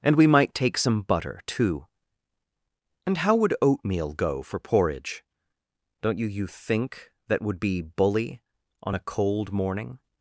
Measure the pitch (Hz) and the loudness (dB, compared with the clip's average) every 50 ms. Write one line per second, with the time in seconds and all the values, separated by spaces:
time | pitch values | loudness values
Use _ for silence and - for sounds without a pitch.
0 | - 139 151 151 156 156 147 143 139 - _ - 127 123 - - - 127 113 107 | 2 2 4 6 6 6 6 4 4 2 _ -2 -2 -2 0 0 0 2 0 0
1 | 98 - 98 82 - 67 50 - _ - - - 123 95 80 69 69 _ _ _ | 2 0 0 0 0 -6 -12 -10 _ -10 -2 0 0 0 0 -2 -8 _ _ _
2 | _ _ _ _ _ _ _ _ _ _ _ _ _ _ _ _ _ _ _ _ | _ _ _ _ _ _ _ _ _ _ _ _ _ _ _ _ _ _ _ _
3 | _ 190 190 165 160 196 220 226 220 190 - - - 139 139 - - 101 92 85 | _ -4 -4 0 2 2 4 4 4 2 2 2 4 2 2 2 0 -2 -2 -2
4 | 80 76 76 - 92 80 69 67 67 - - 90 - - 117 104 90 80 71 65 | -2 -4 -2 -2 -2 -2 -2 -4 -8 -8 -10 -10 -4 2 4 4 4 2 0 -4
5 | - - - - _ _ _ _ _ _ _ _ _ _ _ _ _ _ _ _ | -10 -12 -14 -14 _ _ _ _ _ _ _ _ _ _ _ _ _ _ _ _
6 | - 110 101 92 117 107 98 101 98 87 - - - - 113 110 123 135 - - | -4 -4 -2 -2 -4 -6 -4 -6 -8 -8 -10 -16 -4 -2 -2 -2 -2 -4 -10 -18
7 | - _ _ _ _ - 110 - 107 104 98 85 - 101 92 90 82 80 _ - | -20 _ _ _ _ -4 -2 -2 -2 -4 -4 -2 -2 -2 -2 -4 -6 -8 _ 2
8 | 98 101 101 110 113 - - - _ _ _ _ _ _ _ _ - 104 95 90 | 2 2 2 0 -4 -4 -12 -18 _ _ _ _ _ _ _ _ -6 -6 -6 -6
9 | _ - - - 101 98 101 107 107 98 101 98 95 95 95 101 117 123 127 131 | _ -6 -2 -2 0 0 0 -2 -4 -4 -4 -2 -2 -2 -4 -6 -8 -12 -16 -20
10 | _ _ _ _ | _ _ _ _